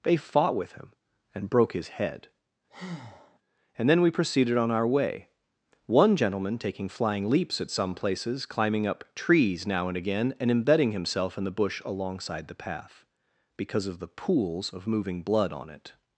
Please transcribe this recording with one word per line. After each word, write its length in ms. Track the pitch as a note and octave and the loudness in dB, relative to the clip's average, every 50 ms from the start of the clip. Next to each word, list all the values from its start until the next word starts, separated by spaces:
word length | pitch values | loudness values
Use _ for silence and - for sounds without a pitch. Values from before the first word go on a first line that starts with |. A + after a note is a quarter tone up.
| - | 4
They 140 | D#3+ F3 | 2 2
fought 400 | D3+ - - - D3 D#3+ F3+ - | 2 0 0 2 2 2 2 0
with 180 | G2+ F2+ - - | -2 -4 -6 -10
him, 200 | - - - _ _ _ _ _ _ _ _ _ | -20 -20 -20 _ _ _ _ _ _ _ _ _
and 160 | G2 G2 G2 | -8 -6 2
broke 240 | B2+ A#2+ A2+ - - | 6 6 6 6 2
his 160 | F2+ E2 - | -8 -8 -8
head, 380 | - - G#2+ D#2+ - - - _ _ _ _ _ _ _ _ _ - - F3+ F#3 E3+ C#3 B2 A2 G2+ - - _ _ _ _ _ _ _ _ _ _ - | -4 -4 -4 -4 -4 -10 -18 _ _ _ _ _ _ _ _ _ -16 -14 -12 -10 -10 -12 -12 -16 -20 -20 -20 _ _ _ _ _ _ _ _ _ _ 0
and 100 | A2+ C3 | 2 4
then 140 | D#3+ F3 | 4 6
we 80 | F3 E3+ | 4 2
proceeded 480 | E3 - E3 - - C#3 B2+ A#2 A#2+ A#2+ | 2 0 -2 2 2 2 2 4 2 2
on 140 | A#2 A2+ | 2 2
our 160 | A#2 A2 A#2 A#2 | 0 0 0 2
way, 400 | B2+ C#3+ C3 E2 - - - _ _ _ _ _ _ _ _ _ _ _ _ | 2 0 0 -2 -4 -8 -14 _ _ _ _ _ _ _ _ _ _ _ _
one 300 | - A2 C3+ F#3 A3 G#3 | 4 6 6 6 6 6
gentleman 420 | D3+ B2 G2 G2 G2 F#2+ G2 A2+ A#2+ | 4 2 0 0 -2 -4 -4 -4 -4
taking 300 | - G#2 - - G2 F#2 | -4 -6 -4 -4 -8 -8
flying 400 | - - A#2+ G#2+ G#2 G2+ G2 G#2 | -2 -2 0 0 0 0 0 2
leaps 320 | B2+ E3+ F#3 - - - | 2 2 2 0 -4 -6
at 100 | F2 - | -6 -6
some 240 | - - G2 F#2 F2+ | -2 -2 -2 -2 -4
places, 520 | - - G2+ F#2+ - - A#2 B2 C#3 - | -2 -2 -2 -2 -2 -4 -6 -6 -6 -8
climbing 400 | _ - - G#2+ G#2+ G#2+ G#2+ G#2+ | _ -2 0 0 2 2 0 0
up 180 | G2+ - - - _ _ | -2 -2 -4 -10 _ _
trees 520 | - - - F3 E3+ B2+ G2+ F2+ E2 F2+ | -6 4 6 6 6 6 4 0 -2 -4
now 240 | G#2 G2 F2+ F2 F#2 | -2 -2 -2 -2 -2
and 80 | F2+ F2+ | -4 -4
again, 360 | F2 G2+ G2 G#2 A2+ C3 C3 _ | -4 -2 -2 0 0 -2 -2 _
and 100 | B2+ A#2 | 0 2
embedding 420 | A#2+ A#2+ A2 C#3 D3+ E3 D3 A2+ | 2 4 4 4 4 4 4 0
himself 440 | G#2+ F#2+ F2 - - G2 F#2 F#2 - | 0 -4 -6 -4 -2 -2 -2 -2 -4
in 80 | - G2 | -4 -6
the 60 | G2 | -4
bush 320 | F#2 G#2+ G#2 F#2+ - - - | 0 0 -2 -2 -2 -6 -8
alongside 640 | A#2+ G2+ F#2+ F#2+ F#2+ F#2 F#2+ - - E2+ D#2+ D#2+ - | -8 -6 -4 -6 -6 -6 -8 -8 -8 -10 -10 -10 -12
the 60 | - | -16
path 500 | - - F#2+ E2 D2+ - - - - _ _ _ _ _ _ _ _ _ _ _ | -12 -10 -10 -10 -10 -12 -16 -20 -20 _ _ _ _ _ _ _ _ _ _ _
"because 300 | - G2+ - - A2 F#2+ | -10 -8 -4 -4 -4 -4
of 140 | G2 F2+ F2 | -4 -8 -8
the 80 | F#2+ - | -12 -14
pools 680 | _ - - - F#3+ C#3 G2+ F2 E2 F2+ G2+ - - | _ -8 -2 2 2 2 2 0 -2 -6 -6 -8 -10
of 140 | F#2 F#2 A2 | -8 -4 -2
moving 340 | A2 G#2+ F#2+ G2 F2+ F2 | -2 0 0 -2 -6 -6
blood 300 | E2+ G2 G#2+ A2 G2+ E2+ | -2 0 2 2 2 0
on 180 | D#2+ C#2 B1+ D#2+ | -2 -10 -12 -14
it." 220 | D2+ - _ - - _ _ _ _ | -16 -18 _ -20 -20 _ _ _ _